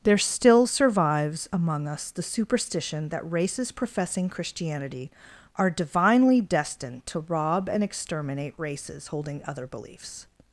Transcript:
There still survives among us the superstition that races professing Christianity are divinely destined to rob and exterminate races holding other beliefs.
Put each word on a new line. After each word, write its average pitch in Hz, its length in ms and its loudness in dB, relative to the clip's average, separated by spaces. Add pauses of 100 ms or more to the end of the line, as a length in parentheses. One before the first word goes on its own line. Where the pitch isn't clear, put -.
There 208 140 6
still 240 480 6
survives 160 880 2
among 160 340 0
us 147 220 -8
the - 140 -8
superstition 165 840 -4
that 160 200 -8
races 180 420 -2
professing 185 580 -4
Christianity 139 840 -8 (460)
are 190 120 2
divinely 226 720 4
destined 147 680 -4
to - 120 -6
rob 160 500 -2
and 208 140 0
exterminate 143 760 -6
races 147 500 -10
holding 147 420 -6
other 135 200 -10
beliefs. - 600 -16 (260)